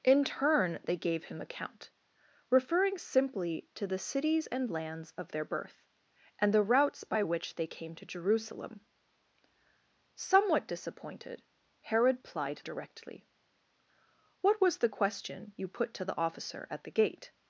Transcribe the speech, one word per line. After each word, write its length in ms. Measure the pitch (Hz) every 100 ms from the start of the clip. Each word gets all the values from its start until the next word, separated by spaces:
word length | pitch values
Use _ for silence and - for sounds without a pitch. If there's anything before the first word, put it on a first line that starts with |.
In 200 | - 277
turn 560 | 269 - 285 302 180 170
they 140 | - 175
gave 280 | 170 165
him 160 | - 160
account, 500 | 165 - - - - _ _ _ _ _ _
referring 480 | 254 247 339 392 370
simply 720 | - 254 269 208 175 160 _
to 100 | -
the 140 | 196 185
cities 480 | - 277 302 320 302
and 240 | 247 247
lands 420 | 160 160 160 160 -
of 140 | 165
their 140 | 156
birth, 400 | 156 156 - - _ _ _ _ - -
and 140 | 208
the 100 | 208
routes 400 | 202 254 294 -
by 200 | - 220
which 320 | 170 170 -
they 120 | - 160
came 260 | - 160
to 100 | 165
Jerusalem. 760 | - 180 175 220 220 - - - _ _ _ _ _ _ _ _ _ _ _ _ _
Somewhat 520 | - - 381 415 277 -
disappointed, 760 | 175 - - 156 - - - _ _ _ _
Herod 420 | - 220 247 254
plied 380 | - 165 139 147
directly. 680 | - 156 147 - - - _ _ _ _ _ _ _ _ _ _ _ _
"What 200 | 381 427
was 180 | 370 -
the 180 | 226 -
question 580 | 208 - - 139 208 -
you 120 | 185
put 240 | - 226
to 100 | - 180
the 100 | -
officer 500 | 165 - - - -
at 140 | 151
the 80 | -
gate?" 400 | - 214 - - _